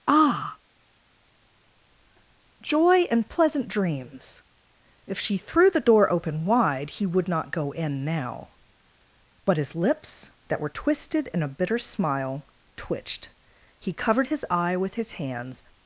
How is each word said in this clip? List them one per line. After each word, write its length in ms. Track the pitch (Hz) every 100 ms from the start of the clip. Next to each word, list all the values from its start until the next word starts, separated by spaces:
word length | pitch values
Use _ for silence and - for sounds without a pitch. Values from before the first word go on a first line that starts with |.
| -
Ah! 500 | 302 302 156 135 - _ _ _ _ _ _ _ _ _ _ _ _ _ _ _ _ _ _ _ _
Joy 440 | - 302 349 359 349
and 160 | 233 220
pleasant 400 | - 311 294 202
dreams! 760 | 214 185 139 127 131 - - _ _ _ _ _ _ -
If 120 | 190
she 180 | - 196
threw 320 | - 330 381
the 100 | 320
door 320 | 240 214 -
open 340 | 170 165 151
wide 460 | 165 240 175 135 147
he 140 | -
would 220 | 196 180 180
not 240 | 165 -
go 200 | 170 143
in 340 | 156 156 139
now! 440 | 143 165 123 - - _ _ _ _ _ _ _ _ _
But 120 | - 156
his 180 | 139
lips, 560 | 165 190 302 - - - _ _
that 140 | 151
were 80 | 147
twisted 600 | - - 302 - 311 269
in 100 | 180
a 40 | 147
bitter 300 | 135 180 233
smile, 680 | - - 165 139 135 139 - _ _
twitched; 540 | - - 170 - - - _ _ _ _ _
he 140 | -
covered 340 | 170 - 220 269
his 180 | 302 -
eye 280 | 175 175 185
with 180 | 196
his 180 | - 220
hands.... 500 | - 135 123 127 127 - _